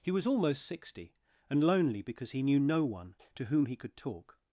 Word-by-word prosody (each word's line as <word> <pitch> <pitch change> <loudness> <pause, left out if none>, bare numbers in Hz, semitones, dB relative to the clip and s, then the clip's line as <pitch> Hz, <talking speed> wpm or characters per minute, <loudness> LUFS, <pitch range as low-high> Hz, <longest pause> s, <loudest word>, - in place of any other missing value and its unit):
He 180 - -2
was 190 0 0
almost 160 - +1
sixty, 95 - -12 0.3
and 145 +2 +2
lonely 160 - +3
because 120 +2 -10
he 135 - -3
knew 140 +1 +4
no 155 +3 +3
one 95 -7 -8 0.2
to 130 - -7
whom 145 -1 +3
he 125 - -6
could - - -14
talk. - - -11
140 Hz, 210 wpm, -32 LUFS, 120-160 Hz, 0.3 s, knew